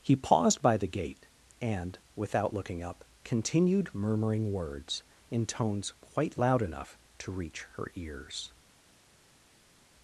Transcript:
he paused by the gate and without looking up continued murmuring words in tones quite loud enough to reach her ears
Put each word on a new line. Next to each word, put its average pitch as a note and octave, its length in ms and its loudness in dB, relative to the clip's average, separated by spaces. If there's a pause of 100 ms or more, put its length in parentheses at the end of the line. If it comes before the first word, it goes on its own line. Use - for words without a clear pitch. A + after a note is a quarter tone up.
he C#3 140 6
paused F3+ 460 4
by A#2 160 6
the G2 100 0
gate E2 400 -6 (340)
and F#2 360 -2 (180)
without G#2 400 0
looking F#2 280 -6
up F2 220 -10 (200)
continued F3 720 2
murmuring G#2+ 580 0
words D2+ 520 -6 (260)
in A#2 160 0
tones G#2 540 -2
quite - 380 -4
loud B2+ 240 4
enough D2+ 360 -6 (220)
to - 120 -8
reach F2+ 440 -8
her - 200 -8
ears D#2 580 -10 (1500)